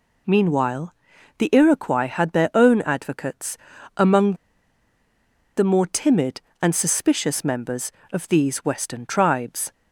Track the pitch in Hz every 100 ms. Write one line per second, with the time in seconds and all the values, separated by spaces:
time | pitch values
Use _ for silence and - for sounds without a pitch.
0 | _ _ - 202 185 143 127 127 170 _
1 | _ _ _ _ 220 262 311 302 - 127
2 | 127 - 170 165 165 226 247 226 - 139
3 | - - 135 - - - - - - -
4 | 190 196 202 185 _ _ _ _ _ _
5 | _ _ _ _ _ - 196 190 180 -
6 | 302 220 131 - _ _ 170 165 175 -
7 | - - 156 - 147 123 120 123 - _
8 | _ 180 - 170 139 - 151 131 - 120
9 | 117 - 185 127 120 - - _ _